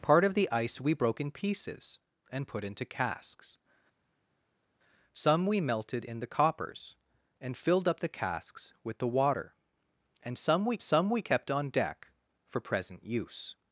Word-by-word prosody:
Part 150 +4 +8
of 200 -1 +4
the 195 -1 +2
ice 115 +2 +1
we 150 +4 +3
broke 120 -3 0
in 145 0 -4
pieces, 200 +8 -4 0.3
and 135 +1 -5
put 105 -2 -7
into 100 -1 -4
casks; - - -4 1.6
some 155 +4 +4
we 205 -1 +2
melted 120 -3 -2
in 115 -1 -9
the 125 - -6
coppers, 150 - 0 0.4
and 125 0 -7
filled 180 +6 +3
up 170 - +2
the 170 - -1
casks - - -6
with 110 -1 -7
the 125 - -1
water; 135 +2 +2 0.7
and 125 +1 -2
some 165 +7 +5
we 240 -3 +1
some 160 +6 +5
we 235 -3 +1
kept - - 0
on 140 0 0
deck - - -1 0.4
for - - -3
present 90 - -2
use. 115 0 -6
140 Hz, 160 wpm, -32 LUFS, 120-170 Hz, 1.6 s, Part